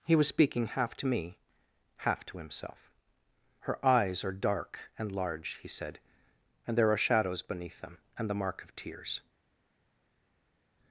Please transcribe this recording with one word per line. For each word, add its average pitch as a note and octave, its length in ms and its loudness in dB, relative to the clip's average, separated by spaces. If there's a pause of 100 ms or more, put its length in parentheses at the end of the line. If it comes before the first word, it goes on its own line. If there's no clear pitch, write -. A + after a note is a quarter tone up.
He E3 120 6
was D3+ 120 6
speaking B2 400 4
half - 300 -2
to - 80 -8
me, F2+ 320 -2 (600)
half - 280 0
to - 140 -10
himself. - 520 -12 (680)
"Her - 240 -4
eyes A2 380 4
are G2 80 -2
dark G2 680 -2
and G#2+ 140 -4
large," F2 440 -4
he - 120 -14
said, D2+ 320 -8 (680)
"and A2+ 120 0
there A2 120 6
are G#2+ 180 2
shadows G2+ 360 2
beneath F2 380 -8
them, E2+ 180 -14 (180)
and A2 140 -2
the G2+ 100 -2
mark F#2+ 220 -4
of - 140 -20
tears. - 460 -10 (1700)